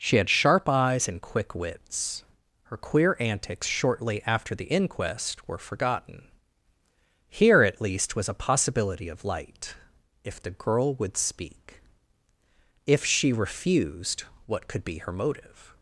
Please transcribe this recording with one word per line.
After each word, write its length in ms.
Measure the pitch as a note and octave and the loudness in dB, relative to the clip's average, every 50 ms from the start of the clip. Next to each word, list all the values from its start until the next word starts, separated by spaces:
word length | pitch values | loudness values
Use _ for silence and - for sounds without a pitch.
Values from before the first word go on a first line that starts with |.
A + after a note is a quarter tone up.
| - | 2
She 140 | - - | 4 4
had 140 | A2 F#2+ - | 4 4 4
sharp 360 | - - - C#3+ E3 F#3+ - | 2 4 6 6 6 6 4
eyes 400 | - C3+ C3 B2+ B2+ B2+ B2+ - | 2 2 4 4 2 2 0 0
and 140 | - F2+ F2 | -2 -4 -8
quick 320 | - - - A2+ G#2 - - | -12 -4 -4 -4 -4 -4 -6
wits. 680 | F2 F2 E2+ E2+ - _ _ - - - - - - - _ _ _ _ _ _ _ _ | -6 -6 -6 -8 -12 _ _ -6 -6 -6 -6 -8 -10 -14 _ _ _ _ _ _ _ _
Her 120 | - A2+ | -14 -14
queer 400 | - - - - D3+ D#3+ F#3 F#3 - | -12 -8 2 4 4 4 4 2 0
antics 480 | A#2+ A2+ G#2+ G2 - - - - - | -2 -2 -2 -4 -6 -10 -8 -6 -4
shortly 560 | - - - - B2+ A#2+ - A#2+ A#2 G#2+ G#2 - | -4 -2 0 0 0 0 0 -2 -4 -4 -2 0
after 300 | A#2 A2+ A2 - - A2+ | 0 0 0 0 -6 -8
the 100 | - F#2+ | -8 -4
inquest 800 | - D3+ F#3+ G3 E3+ - - F#2 D#2+ - A2+ - - - - - | -2 0 0 0 0 -2 -4 -4 -4 -4 -6 -6 -8 -8 -10 -10
were 120 | - F2 - | -12 -10 -10
forgotten. 640 | - - - - C3 B2+ A#2+ - - - - - - - - _ _ _ _ _ _ _ _ _ _ _ _ _ _ _ _ _ _ _ | -10 -12 -6 -2 -2 -2 -2 -4 -6 -14 -20 -20 -20 -20 -20 _ _ _ _ _ _ _ _ _ _ _ _ _ _ _ _ _ _ _
Here 320 | - - G3+ A#3 G#3+ D#3+ | 2 4 6 8 8 8
at 180 | A2+ G2 - - | 6 4 2 -2
least 360 | A2+ G2 F#2 F#2+ - - - | -4 -2 -2 -2 -2 -2 -2
was 120 | A2+ G2 | -4 -2
a 60 | - G#2+ | -4 -6
possibility 760 | - - - C3 C#3 - - B2+ A#2+ G#2+ G2 F2+ - F#2+ E2+ | -4 0 2 2 2 2 2 2 0 0 0 -2 -6 -8 -10
of 180 | D#2 - - | -10 -6 -4
light 500 | G2+ F2+ D#2+ C#2+ - _ - - - - - - _ _ _ _ _ _ _ _ | -4 -4 -4 -6 -12 _ -14 -14 -14 -14 -16 -20 _ _ _ _ _ _ _ _
if 180 | G2+ - - | -12 -12 -10
the 100 | - G#2 | -10 -12
girl 420 | F#2+ _ - A2 A2 A#2+ C3 D3 C3+ | -12 _ -2 0 2 2 2 0 0
would 240 | B2+ G#2+ F#2+ - | -2 -4 -2 -2
speak. 640 | - - - - - F2+ - - - _ - - - _ - _ _ _ _ _ _ _ _ _ _ _ _ _ _ _ _ _ _ _ | -2 -4 -4 -4 -8 -12 -12 -12 -20 _ -20 -20 -20 _ -20 _ _ _ _ _ _ _ _ _ _ _ _ _ _ _ _ _ _ _
If 160 | - C#3+ D3 - | 2 2 4 4
she 300 | - - - - C#3 A#2+ | 0 0 2 2 2 2
refused 920 | A2 G2+ - - - - F3 F#3 D#3 F#2+ D2+ D2+ E2+ F#2 - - - - - - - - | 2 0 -2 -4 -4 0 2 2 2 2 0 -4 -8 -6 -6 -6 -6 -10 -16 -20 -20 -8
what 220 | - G#2+ F#2 - | -6 -6 -6 -6
could 160 | - - G#2 - | -6 -6 -6 -6
be 160 | F#2+ E2 D#2 | -6 -8 -8
her 120 | - - | -8 -8
motive? 600 | F2 F#2 G#2+ D3 C#3 - - - - - - - - _ | -6 -4 -4 -4 -4 -6 -14 -20 -20 -20 -20 -20 -20 _